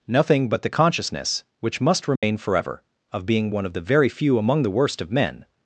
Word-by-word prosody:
Nothing 135 +1 +3
but 115 - -1
the 115 - -1
consciousness, 165 +6 0 0.2
which 115 0 -4
must 180 +7 +2
remain 110 -6 0
forever, 105 - -3 0.3
of 105 -3 -7
being 110 0 0
one 100 -1 -3
of 90 - -7
the 95 - -6
very 140 - +4
few 140 -5 +1
among 115 +7 +1
the 105 - 0
worst - - 0
of - - -9
men. - - -1
115 Hz, 210 wpm, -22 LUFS, 105-150 Hz, 0.3 s, very